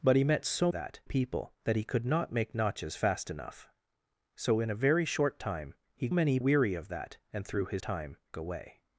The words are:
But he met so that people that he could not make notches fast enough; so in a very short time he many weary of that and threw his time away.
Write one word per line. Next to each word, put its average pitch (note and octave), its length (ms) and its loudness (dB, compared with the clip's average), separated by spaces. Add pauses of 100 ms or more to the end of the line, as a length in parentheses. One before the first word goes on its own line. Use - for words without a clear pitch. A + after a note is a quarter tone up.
But C3 120 6
he C3+ 80 6
met D3 220 2
so - 260 2
that - 320 -8
people B2 480 -2 (120)
that A2+ 120 2
he G#2+ 80 0
could A#2 200 -2
not D3 280 -2
make A2+ 220 -2
notches G#2 400 -2
fast - 360 0
enough; - 380 -10 (680)
so A2+ 260 2
in A2+ 100 0
a G#2+ 40 -2
very D3 300 2
short - 340 0
time D#2+ 360 -6 (200)
he - 160 -2
many D3+ 280 4
weary B2+ 380 4
of E2+ 140 -6
that - 280 -8 (140)
and G2+ 140 -4
threw G2+ 200 0
his F#2 180 -4
time D#2+ 360 -6 (180)
away. E2+ 460 -8 (160)